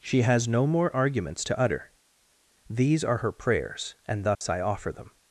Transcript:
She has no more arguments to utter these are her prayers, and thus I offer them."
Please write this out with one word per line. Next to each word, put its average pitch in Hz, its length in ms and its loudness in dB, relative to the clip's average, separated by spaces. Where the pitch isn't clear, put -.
She 127 200 2
has 117 240 4
no 117 180 2
more 170 300 0
arguments 131 500 -2
to - 140 -2
utter 104 320 0
these 135 360 2
are 120 140 0
her 104 160 -2
prayers, - 640 -2
and 104 160 -4
thus 101 240 0
I 90 140 -2
offer 95 320 -4
them." - 180 -16